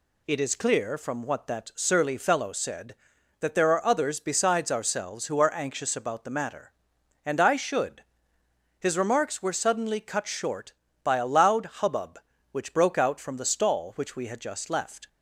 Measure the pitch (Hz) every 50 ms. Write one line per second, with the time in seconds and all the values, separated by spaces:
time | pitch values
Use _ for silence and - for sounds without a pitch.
0 | _ _ _ _ _ - 151 135 143 127 - - - 233 233 147 101 104 143 151
1 | - - 123 120 120 127 143 - _ - 120 113 - - _ - - - 185 175
2 | 151 139 135 120 - - 175 147 120 120 113 - - 131 101 85 98 113 110 _
3 | _ _ _ _ _ _ _ _ - 151 - 180 160 160 165 165 - 220 233 175
4 | 143 139 151 - _ 156 143 - - 185 180 175 160 - 139 117 107 - - 127
5 | 95 90 101 117 - - 151 147 151 156 - 175 147 135 - - 143 - - 135
6 | 113 117 113 113 _ 120 127 147 143 117 - 76 - - _ _ _ _ _ _
7 | _ _ _ _ _ 147 151 151 170 214 285 262 - - 294 240 135 - - -
8 | _ _ _ _ _ _ _ _ _ _ _ _ _ _ _ _ - 185 160 180
9 | 190 202 240 294 302 - - - - 190 180 - - 226 233 226 226 220 214 214
10 | 214 - - 208 - - - - - 151 104 95 - - _ _ _ _ _ _
11 | _ 147 131 127 120 127 139 156 170 196 220 226 190 170 - - - 190 139 113
12 | 90 82 - - _ _ _ _ _ _ - 139 - - _ 160 170 180 175 165
13 | 131 131 143 - - 143 131 127 127 - - - 208 208 143 92 82 92 - -
14 | 139 - - 131 123 107 120 120 - 110 95 - - - 165 147 - - - -
15 | - _ _ _